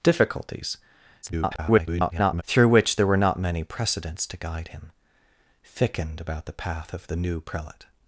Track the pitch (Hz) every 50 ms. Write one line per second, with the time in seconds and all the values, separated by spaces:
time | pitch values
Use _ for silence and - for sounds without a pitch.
0 | - 170 170 - 110 - - - - - - - - - - - _ _ _ _
1 | _ _ _ _ - - - 80 82 - - - 80 104 113 107 82 80 85 87
2 | 90 - - - 101 95 - 85 - - - 127 120 117 117 113 - - - -
3 | 101 98 98 95 101 95 - - 92 87 85 82 78 _ - - 117 - - 95
4 | 85 80 82 85 - - - - - 82 80 80 80 - - 80 80 82 _ _
5 | _ _ _ _ _ _ _ _ _ _ _ _ _ - _ - 127 117 - -
6 | 82 78 78 80 80 80 80 76 - - - - - 87 85 80 80 - - 82
7 | - - 82 85 87 90 85 80 - - - 82 78 - - _ - _ _ _
8 | _